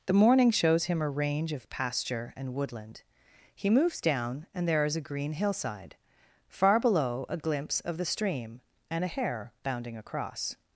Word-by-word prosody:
The 185 - +2
morning 240 +5 +8
shows 165 -6 +4
him 175 -2 0
a 150 - 0
range 145 +2 -1
of 135 - -9
pasture 125 -1 -3
and 130 -1 -7
woodland. 120 -5 -6 0.5
He 200 - -2
moves 295 +10 +4
down, 135 0 -1
and 175 -2 -2
there 155 -2 +3
is 150 +1 0
a 165 - -2
green 145 +1 -5
hillside; 165 - -3 0.5
far 195 +4 +4
below, 140 - +1
a - - -3
glimpse 155 -2 -1
of 170 -1 -5
the 180 - -2
stream, 130 - -2 0.3
and 165 +2 -2
a - - 0
hare 120 - -4
bounding 120 -3 -4
across. 110 - -5
150 Hz, 175 wpm, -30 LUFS, 125-180 Hz, 0.5 s, morning